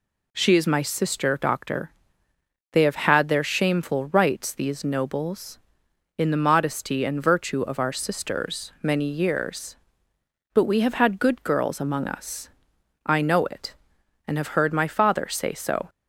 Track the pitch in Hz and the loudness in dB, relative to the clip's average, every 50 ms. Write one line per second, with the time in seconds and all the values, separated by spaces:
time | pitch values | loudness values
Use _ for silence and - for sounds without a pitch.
0 | _ _ _ _ _ _ _ - - - 180 170 156 170 151 147 147 - - - | _ _ _ _ _ _ _ 0 4 4 4 4 4 2 0 0 0 -4 -4 -4
1 | - - - - - 135 139 - - 139 123 - - - - - - - _ _ | -2 -4 -2 -2 0 -2 -2 0 0 -2 -2 -2 -4 -8 -6 -6 -6 -10 _ _
2 | _ _ _ _ _ _ _ _ _ _ _ _ _ _ - 165 156 147 143 - | _ _ _ _ _ _ _ _ _ _ _ _ _ _ 2 4 4 4 2 0
3 | - 160 147 151 151 151 151 143 143 - - - 190 185 180 180 160 - 147 135 | 4 4 6 6 6 4 0 0 0 -2 -2 0 2 2 2 0 -2 -2 -4 -4
4 | 135 147 170 196 190 147 - - - - - - 139 139 143 139 - 143 139 135 | -2 2 2 4 4 4 0 -2 -6 -10 -6 -4 -4 -4 -4 -4 -4 -4 -2 -2
5 | 131 135 - 143 151 170 190 - - - - _ _ _ _ _ _ _ _ _ | -4 -2 -4 -6 -6 -6 -8 -10 -12 -18 -18 _ _ _ _ _ _ _ _ _
6 | _ _ _ - 160 156 151 151 151 151 156 165 160 147 - - - - 139 131 | _ _ _ -2 0 0 2 2 4 6 6 6 4 0 -6 -8 -8 -6 -4 -2
7 | 131 135 143 143 139 160 170 175 - - - 135 127 - 139 - 127 131 - - | -2 -2 -2 0 2 2 2 2 0 -4 -4 -4 -4 -4 -2 -2 -2 -2 -2 -4
8 | - - 202 - - - - - - - - - - - _ _ - 151 147 147 | -6 -6 -6 -6 -6 -4 -4 -4 -4 -6 -8 -12 -12 -14 _ _ -2 0 0 0
9 | 147 143 147 156 180 185 151 67 60 - - - - - - _ _ _ _ _ | -2 -2 -2 -2 -2 -2 0 -2 -4 -6 -8 -12 -14 -14 -16 _ _ _ _ _
10 | _ _ _ _ _ _ _ _ _ _ _ 214 190 - 196 220 220 247 - - | _ _ _ _ _ _ _ _ _ _ _ 2 4 4 2 2 2 0 2 2
11 | 240 233 196 196 - 262 254 - _ - 147 139 123 - - - 143 139 139 139 | 2 2 2 2 0 0 0 0 _ -2 0 0 0 -2 -4 -4 -4 -4 -2 -2
12 | 135 - - - - - - - - - _ _ _ _ _ _ _ _ _ _ | -4 -6 -8 -10 -10 -12 -12 -12 -12 -16 _ _ _ _ _ _ _ _ _ _
13 | _ - 156 156 151 151 170 180 - - - - - - - _ _ _ _ _ | _ 0 2 2 2 2 2 2 2 0 -6 -10 -14 -14 -14 _ _ _ _ _
14 | _ _ _ _ _ - 151 151 147 - - 165 151 151 160 156 156 160 - - | _ _ _ _ _ -4 -4 -4 -4 -2 0 0 0 2 2 0 0 0 2 2
15 | 214 214 190 - - - - - - - - - - - - - - - _ _ | 2 4 2 0 -4 -6 -6 -4 -4 -6 -6 -6 -4 -4 -2 -2 -4 -8 _ _
16 | _ | _